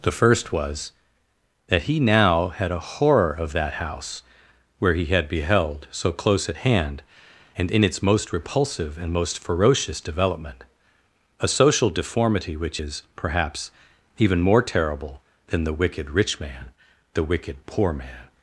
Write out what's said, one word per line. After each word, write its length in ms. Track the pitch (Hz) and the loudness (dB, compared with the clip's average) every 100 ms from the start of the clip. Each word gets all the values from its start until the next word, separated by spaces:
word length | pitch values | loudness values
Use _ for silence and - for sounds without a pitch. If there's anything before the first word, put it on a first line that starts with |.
The 80 | 98 | -2
first 400 | - 117 117 - | 2 4 4 0
was, 420 | 82 71 76 - _ _ _ _ _ _ _ _ | -4 -4 -6 -12 _ _ _ _ _ _ _ _
that 160 | 90 | 0
he 160 | - 156 | 2 2
now 500 | 123 110 98 82 90 | 4 6 6 4 0
had 220 | - 95 | -2 -2
a 140 | 85 | -2
horror 460 | - - 147 135 85 | -6 0 4 4 4
of 220 | 76 80 | 0 -2
that 200 | 80 76 | -2 -2
house, 500 | - 80 71 - - _ _ _ _ _ _ | -4 -8 -8 -12 -16 _ _ _ _ _ _
where 160 | 95 | 0
he 100 | 85 | 2
had 240 | 80 92 76 | 2 0 0
beheld, 580 | 82 76 101 78 76 - | -4 2 2 2 -6 -12
so 200 | - 92 | -4 -4
close 380 | - 110 98 - | 0 2 2 0
at 80 | - | -2
hand, 460 | 131 110 76 73 _ - - - _ - | 2 2 0 -6 _ -20 -20 -20 _ -6
and 120 | 90 | 0
in 140 | 110 | 2
its 180 | 98 - | 2 2
most 300 | 95 104 - | 2 2 0
repulsive 680 | 87 - 139 143 - 78 78 | -8 -4 -2 -2 -4 -8 -6
and 140 | 85 | -4
most 280 | 85 85 - | -2 -2 -6
ferocious 600 | - 85 110 139 - - | -4 4 4 4 -2 -8
development, 640 | - 78 95 82 76 69 - _ _ _ _ _ _ _ | -8 -2 -2 -2 -10 -16 -20 _ _ _ _ _ _ _
a 80 | - | -4
social 400 | - 135 143 110 | 4 4 4 0
deformity 680 | 82 - 117 117 101 - | -2 -4 0 0 0 -4
which 260 | 78 82 - | -6 -6 -6
is, 280 | 76 - _ - | -8 -10 _ -8
perhaps, 540 | 87 85 78 - - _ _ _ _ - | -2 -2 -2 -6 -14 _ _ _ _ 0
even 240 | 104 87 | 2 4
more 220 | 90 113 | 4 4
terrible 580 | - 92 78 73 73 69 _ _ _ | 4 0 0 -4 -10 -14 _ _ _
than 160 | 85 | -2
the 100 | 78 | -2
wicked 360 | 78 87 - 73 | 0 -2 -2 -2
rich 300 | 78 104 - | 0 0 -4
man, 320 | 71 65 64 _ _ _ _ | -10 -12 -18 _ _ _ _
the 100 | - | -4
wicked 420 | 78 85 - 69 - | -2 -2 -4 -14 -8
poor 260 | - 95 | -2 0
man. 360 | 71 65 - - _ | -2 -10 -16 -20 _